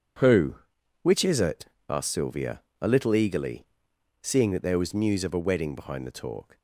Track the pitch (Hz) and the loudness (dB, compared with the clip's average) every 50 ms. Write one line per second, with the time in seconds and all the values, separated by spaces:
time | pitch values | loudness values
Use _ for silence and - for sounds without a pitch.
0 | _ _ _ - 139 131 120 98 78 65 62 - _ _ _ _ _ _ _ _ | _ _ _ 4 6 6 8 6 4 2 -4 -10 _ _ _ _ _ _ _ _
1 | _ 165 196 - - 190 165 123 95 78 - _ - _ _ _ _ - 73 73 | _ 2 2 2 2 0 2 2 0 0 -2 _ -16 _ _ _ _ -6 -6 -4
2 | - - - 87 73 64 - 71 65 60 55 - _ _ _ _ - 104 123 - | -4 -4 -4 -4 -4 -4 -4 -6 -6 -6 -8 -10 _ _ _ _ -2 2 2 2
3 | - 117 107 110 110 101 87 80 69 64 58 57 - _ _ _ _ _ _ _ | 2 2 2 2 2 0 -2 -4 -4 -4 -8 -10 -16 _ _ _ _ _ _ _
4 | _ _ _ _ - - - 135 117 104 92 90 - 90 90 87 90 - - 104 | _ _ _ _ -10 0 2 2 2 2 0 -2 -2 0 0 0 -2 -2 -2 -2
5 | 107 104 101 95 90 87 - 87 85 95 92 82 80 76 69 - - - 69 67 | 0 0 0 0 -2 -4 -4 -2 -2 -2 -2 -2 -2 -6 -8 -10 -10 -10 -10 -10
6 | 64 64 - - - 64 55 50 50 _ - _ | -10 -12 -12 -12 -10 -10 -10 -12 -14 _ -20 _